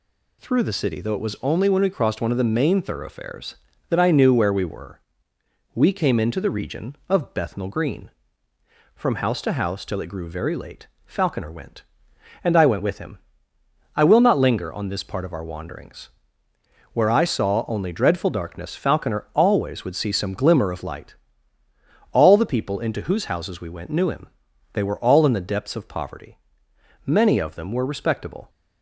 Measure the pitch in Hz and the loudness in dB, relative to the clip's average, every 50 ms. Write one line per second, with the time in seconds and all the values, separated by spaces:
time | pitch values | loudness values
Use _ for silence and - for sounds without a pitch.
0 | _ _ _ _ _ _ _ _ - - 247 247 202 120 98 - - 95 80 87 | _ _ _ _ _ _ _ _ -6 -2 0 0 0 -2 -4 -4 -4 -4 -4 -4
1 | 95 110 107 95 107 110 107 - - 135 160 180 196 202 190 190 196 190 190 - | -6 -6 -4 -4 -4 -6 -8 -4 -4 -2 0 2 2 2 2 2 0 0 0 0
2 | 120 110 110 - 120 113 120 123 123 113 110 117 135 160 190 196 - - 80 69 | -2 -2 0 -2 -2 -2 0 0 0 0 0 2 2 2 0 0 -2 -4 -8 -8
3 | 69 - - - - - - - - - - _ _ _ _ _ _ _ 165 165 | -8 -12 -12 -12 -14 -12 -12 -12 -14 -16 -16 _ _ _ _ _ _ _ 4 6
4 | 180 180 165 143 135 131 127 117 107 101 98 98 92 82 - 58 69 - - _ | 6 8 8 8 8 8 8 6 4 4 2 2 0 -2 -4 -12 -14 -16 -18 _
5 | _ _ _ _ _ _ _ _ _ _ _ _ _ _ _ 110 135 190 190 - | _ _ _ _ _ _ _ _ _ _ _ _ _ _ _ 2 2 2 2 2
6 | 160 139 123 113 110 117 117 190 190 202 113 101 101 78 - - - 120 143 _ | 2 2 4 4 2 0 0 -2 -2 -2 -2 -4 -6 -6 -10 -10 -12 -12 -14 _
7 | _ - 185 180 123 - _ 92 85 - - 101 92 98 - 156 160 139 98 - | _ 0 0 0 0 -2 _ -6 -6 -6 -6 -8 -8 -6 -4 -4 -4 -4 -6 -8
8 | - - _ _ _ _ _ _ _ _ _ _ _ _ _ _ _ _ _ _ | -12 -18 _ _ _ _ _ _ _ _ _ _ _ _ _ _ _ _ _ _
9 | - 143 117 - - 110 123 - - 240 170 135 98 87 92 - - - 107 98 | -2 -2 -2 0 -2 -4 -4 -2 -4 -4 -2 -2 -2 -2 -4 -6 -8 -8 -6 -6
10 | 85 87 101 95 87 82 85 90 101 151 175 - 69 78 - _ - _ _ _ | -6 -6 -6 -8 -8 -6 -6 -4 -4 -4 -4 -6 -8 -12 -14 _ -20 _ _ _
11 | _ _ - - 190 180 - - 80 78 80 80 71 - _ - _ _ _ _ | _ _ -4 -2 -2 -2 -2 -6 -10 -8 -12 -14 -16 -16 _ -20 _ _ _ _
12 | _ _ _ _ _ - - - - 175 170 170 160 135 107 98 95 104 - - | _ _ _ _ _ -20 -20 -4 -2 2 4 6 6 6 4 2 -2 -4 -6 -6
13 | - - 101 - _ _ _ _ _ _ _ _ _ _ _ _ _ _ _ 147 | -14 -16 -16 -20 _ _ _ _ _ _ _ _ _ _ _ _ _ _ _ 2
14 | 151 160 214 240 240 247 185 143 131 131 120 95 87 80 64 104 101 98 95 98 | 4 6 6 6 6 4 4 4 4 4 2 0 -2 -6 -6 -6 -6 -6 -6 -8
15 | - - - 95 90 90 87 80 80 82 80 78 80 82 - - - - - - | -8 -8 -8 -6 -6 -6 -8 -8 -8 -8 -10 -10 -10 -12 -14 -16 -16 -18 -20 -20
16 | - _ _ _ _ _ _ _ _ _ _ _ _ _ _ _ _ _ _ 123 | -20 _ _ _ _ _ _ _ _ _ _ _ _ _ _ _ _ _ _ 0
17 | 110 107 117 135 170 175 - - 110 98 101 110 - - 117 104 95 90 85 92 | 0 2 2 2 2 0 0 -2 0 0 0 -2 -2 -2 -4 -4 -4 -6 -2 2
18 | 117 147 180 175 - 180 120 101 87 87 - - 85 - - - - 139 147 151 | 2 2 2 2 -2 -2 -2 -2 -6 -6 -10 -12 -12 -12 -14 -4 0 0 0 0
19 | - 123 107 107 - _ _ 139 165 196 214 156 92 73 76 - - 95 90 - | 0 -4 -4 -4 -6 _ _ 2 2 2 2 0 -2 -4 -8 -8 -10 -10 -8 -6
20 | - 107 98 - - 95 95 - 127 156 170 139 107 92 90 90 - 85 73 71 | -6 -4 -4 -2 -4 -4 -4 2 4 4 4 4 2 0 -4 -6 -8 -8 -8 -10
21 | 73 - - _ _ _ _ _ _ _ _ _ _ _ _ _ _ _ _ _ | -12 -18 -20 _ _ _ _ _ _ _ _ _ _ _ _ _ _ _ _ _
22 | _ _ - 127 139 175 202 208 226 - - 113 - - 98 95 120 113 107 104 | _ _ 4 6 8 8 8 6 4 0 0 -4 -2 -4 -6 -4 -4 -4 -4 -4
23 | 92 - 190 220 - - 92 87 87 95 90 85 87 82 85 87 87 - 143 160 | -2 -2 -2 -4 -2 -6 -6 -6 -6 -10 -10 -10 -10 -12 -10 -10 -10 -4 -2 -2
24 | 185 160 87 - - - _ _ _ _ _ _ _ _ - 107 101 98 104 - | -2 -2 -4 -6 -12 -20 _ _ _ _ _ _ _ _ -4 -4 -2 -2 -4 0
25 | - 120 135 160 156 139 120 101 90 92 101 101 - - - 113 - _ - 80 | 2 4 6 6 6 4 2 0 -2 -2 -4 -4 -4 -6 -12 -12 -12 _ -8 -8
26 | 73 69 - - - - 110 _ _ _ _ _ _ _ _ _ _ _ _ _ | -8 -8 -10 -16 -18 -20 -20 _ _ _ _ _ _ _ _ _ _ _ _ _
27 | _ 131 151 202 233 220 143 101 80 78 - - 82 95 113 123 127 135 147 - | _ 0 2 2 4 4 2 2 0 -4 -8 -10 -8 -6 -4 -4 -4 -4 -6 -4
28 | - 165 143 - - 85 - - - _ _ _ _ _ _ _ | -2 -4 -4 -2 -6 -12 -12 -14 -16 _ _ _ _ _ _ _